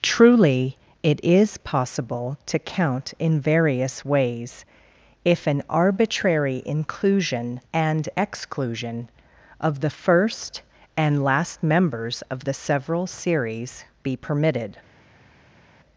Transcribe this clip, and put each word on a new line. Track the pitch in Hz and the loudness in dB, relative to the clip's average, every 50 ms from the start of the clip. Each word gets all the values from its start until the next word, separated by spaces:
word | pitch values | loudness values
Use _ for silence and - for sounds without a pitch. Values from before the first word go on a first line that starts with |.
Truly | - - - - 233 240 247 233 196 147 131 127 131 131 - _ _ _ _ _ - | -4 -4 6 8 8 8 10 8 6 4 4 2 0 -2 -4 _ _ _ _ _ 0
it | 156 147 - - | 0 0 2 4
is | 165 175 190 214 214 - | 4 6 6 6 4 0
possible | - _ - - 135 127 - - - 127 110 123 120 120 127 143 - _ | -12 _ -2 -2 -2 -2 -2 -4 -8 -6 -6 -6 -6 -6 -6 -8 -10 _
to | - - 151 | -4 -4 -4
count | - - - - 175 143 127 131 - - - _ | -4 -4 -2 -2 0 0 0 -2 -6 -10 -8 _
in | - 165 160 151 | 0 0 0 2
various | 131 151 156 165 165 151 131 123 127 131 - - - | 2 2 2 4 4 2 2 0 -2 -4 -6 -8 -4
ways, | 135 143 139 131 123 120 117 120 123 - - - _ _ _ _ _ _ _ _ _ _ _ _ | 0 2 2 2 0 -2 -6 -10 -12 -14 -18 -20 _ _ _ _ _ _ _ _ _ _ _ _
if | 175 175 - - | 0 0 2 0
an | 156 143 143 - - | -2 -2 -2 -4 -2
arbitrary | - 165 175 196 196 190 226 214 - - - 196 165 151 147 135 131 127 - | 0 2 2 2 2 2 0 -2 0 -2 0 0 2 2 0 -2 -2 -4 -4
inclusion | - 143 151 151 - - - - 196 196 196 175 - 131 117 120 120 120 127 _ _ - | -4 -4 -4 -4 -6 -8 -2 0 2 2 2 0 -2 -4 -4 -4 -6 -8 -10 _ _ -4
and | 165 160 156 156 156 151 - - | -2 0 0 0 -2 -4 -4 -4
exclusion | - 202 - - - - _ - - 135 120 117 110 120 117 117 117 120 113 _ _ _ _ _ _ - - - _ | -4 -4 -4 -6 -16 -14 _ -6 -4 -4 -4 -4 -6 -8 -8 -8 -8 -10 -12 _ _ _ _ _ _ -20 -20 -12 _
of | - 160 147 135 | -2 -2 -2 0
the | 147 147 | -4 -4
first | - - - - 175 175 202 226 - - - - - - _ _ _ _ - _ _ | -4 -2 2 4 4 4 4 0 -4 -8 -14 -14 -16 -16 _ _ _ _ -20 _ _
and. | - 156 151 147 143 139 | 0 0 2 2 2 2
last | 139 131 147 170 - - - - | 2 2 2 0 -4 -6 -4 0
members | 156 151 175 190 156 120 113 113 117 117 - - _ | 2 4 4 2 2 0 -4 -6 -8 -8 -10 -8 _
of | 131 131 - | -10 -6 -4
the | 139 139 | -6 -6
several | - - - 147 139 131 - 165 170 185 | -6 -2 -2 -2 -2 -2 -4 -4 -4 -4
series | 180 - - - 180 170 151 120 113 110 113 120 120 - - - _ _ _ _ | -6 -8 -6 -2 0 0 0 0 -2 -4 -8 -10 -10 -12 -20 -20 _ _ _ _
be | 135 131 | -6 -6
permitted. | - - - 151 147 151 160 135 120 113 101 - - _ _ _ _ _ _ _ _ _ _ _ _ _ _ _ - _ _ _ _ _ _ _ | -6 -4 -2 0 2 2 2 0 0 -6 -6 -12 -16 _ _ _ _ _ _ _ _ _ _ _ _ _ _ _ -20 _ _ _ _ _ _ _